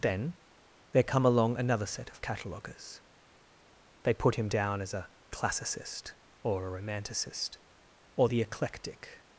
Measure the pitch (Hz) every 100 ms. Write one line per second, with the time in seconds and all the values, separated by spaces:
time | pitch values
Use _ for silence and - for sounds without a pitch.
0 | 113 95 143 - - - - - - 131
1 | 123 135 127 120 113 123 123 113 104 -
2 | 120 - - 104 101 78 - - - -
3 | - - - - - - - - - -
4 | - 113 131 113 107 107 101 101 95 98
5 | 90 - - - 107 - - - - -
6 | - - - - 120 95 95 92 104 104
7 | 101 - - - - - - - - -
8 | - - 120 120 107 - 131 - - -
9 | - - -